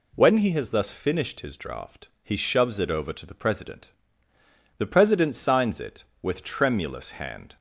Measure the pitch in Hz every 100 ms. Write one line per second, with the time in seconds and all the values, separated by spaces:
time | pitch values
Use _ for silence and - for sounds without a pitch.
0 | _ - 139 220 202 160 123 110 - -
1 | 147 160 135 - 73 69 - 58 50 _
2 | - _ - 104 - 127 123 104 85 78
3 | 71 76 - - 110 107 - - - _
4 | _ _ _ _ _ _ _ _ 101 180
5 | 214 196 160 - - 131 120 76 57 -
6 | - _ 90 87 - - 135 113 76 64
7 | - - 67 52 57 -